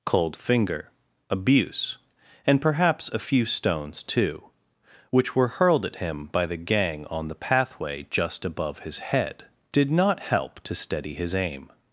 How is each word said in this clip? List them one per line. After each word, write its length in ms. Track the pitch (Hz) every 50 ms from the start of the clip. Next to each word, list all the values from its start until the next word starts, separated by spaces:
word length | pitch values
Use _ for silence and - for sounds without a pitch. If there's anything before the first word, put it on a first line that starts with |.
| _
Cold 300 | - - 95 85 80 78
finger, 540 | - - - 123 120 107 87 82 76 - - _ _ _ _ _ _ _ _
abuse, 680 | - 95 95 127 139 131 92 - - - - - - - _ _ _ _ _ _ - _ _
and 160 | - 139 135
perhaps 480 | - 156 147 151 180 170 151 - - -
a 100 | - 110
few 260 | - - 139 127 113
stones 580 | 110 - - - 101 85 78 73 73 - - -
too, 460 | - - 123 107 80 73 - - - _ _ _ _ _ _ _ _ - - _ _
which 240 | - 127 127 - -
were 140 | 131 127 117
hurled 360 | - - 180 180 165 135 95
at 120 | 87 -
him 300 | - 92 85 78 73 73
by 200 | 76 - 90 87
the 100 | 82 87
gang 500 | 82 82 - 107 107 95 85 78 76 76
on 220 | - 82 80 80 78
the 60 | 78
pathway 720 | _ - - 131 127 127 - - - 82 73 71 71 73 _
just 340 | - - 85 82 - - -
above 360 | 90 80 - 82 76 71 -
his 180 | - - - -
head, 460 | - - - 131 101 - - - - - _ _ _ _
did 180 | - 143 143 139
not 300 | 151 170 185 202 185 -
help 400 | - - 135 95 69 64 _ -
to 140 | _ - -
steady 400 | - - - - 78 71 78 71
his 200 | 76 87 85 92
aim. 360 | 95 92 85 71 67 67 - _ _ _ _